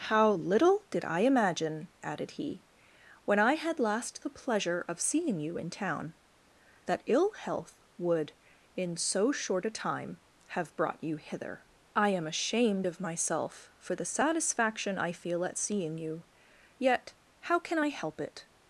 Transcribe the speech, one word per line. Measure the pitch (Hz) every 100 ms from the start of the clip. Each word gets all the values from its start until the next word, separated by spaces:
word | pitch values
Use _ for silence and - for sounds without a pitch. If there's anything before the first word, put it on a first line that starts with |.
"How | - 220 220
little | 196 156 196 339 403 -
did | -
I | - 165
imagine," | 240 262 196 160 160 156 170 _
added | 156 151 -
he, | - - - _ _ - - - -
"when | - 202
I | 220
had | 311 320 320
last | 220 214 - -
the | 285
pleasure | - - 214 180 175 -
of | 175
seeing | - 302 339 175
you | 151 170
in | 170
town, | - 190 147 151 - _ _ _ _ _ _ -
that | 180 -
ill | 240 403
health | - - 165 - - _ -
would | 175 165 151 _ _ _ _ -
in | 180 170
so | - 190 226
short | 294 - 185 214
a |
time | 220 175 139 - 175 _ _ - -
have | 160 -
brought | 160 -
you | 156 156
hither! | - - - - - _ _ -
I | 208
am | 185 156
ashamed | - - 226 240 196 185
of | 156
myself | 175 170 - 160 123 - - _
for | - 180
the | 180
satisfaction | - 277 330 - - 220 220 208 185
I | 170
feel | 170 175 170
at | 180 -
seeing | - 208 160 160
you, | 160 160 - _ - - - _
yet, | 254 247 - - _ _
how | - 349
can | - 330
I | 294
help | 277 156 -
it?" | 147 - - _